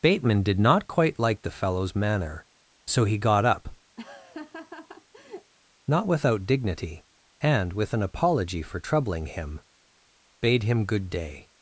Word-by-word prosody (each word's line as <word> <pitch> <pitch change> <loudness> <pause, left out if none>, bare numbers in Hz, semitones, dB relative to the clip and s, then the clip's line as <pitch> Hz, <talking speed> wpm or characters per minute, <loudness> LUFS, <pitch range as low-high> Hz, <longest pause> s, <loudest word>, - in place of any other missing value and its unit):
Bateman 125 - +4
did 100 -1 +1
not 160 - +5
quite 160 -6 +1
like 115 -3 +1
the - - -6
fellow's 95 -1 -3
manner, 100 -6 -2 0.4
so 120 - +3
he 105 +1 0
got 105 -1 +3
up, - - 0 2.1
not 220 - +2
without 115 - +1
dignity, 115 - -2 0.4
and 120 - +2
with 105 +2 -3
an 110 -3 0
apology 95 - 0
for 90 - -9
troubling 95 - -2
him 75 -2 -10 0.8
bade 120 -2 +3
him 115 -1 +1
good 100 -3 -3
day. 80 -5 -9
105 Hz, 135 wpm, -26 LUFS, 90-120 Hz, 2.1 s, not